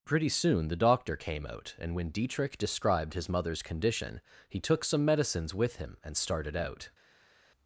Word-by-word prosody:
Pretty 155 0 +2
soon 150 - +3
the 85 - -2
doctor 120 +6 +4
came 75 -3 -6
out, - - -11
and 85 +1 -6
when 85 -2 -3
Dietrich 130 - -2
described 80 -6 +1
his 90 +1 -5
mother's 90 -3 -1
condition, 85 +8 -2 0.3
he 95 - -5
took 160 +10 +2
some 150 -2 +3
medicines 130 - +2
with 120 +5 0
him - - -11
and - - -5
started - - 0
out. - - -5
100 Hz, 170 wpm, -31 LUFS, 85-140 Hz, 0.3 s, doctor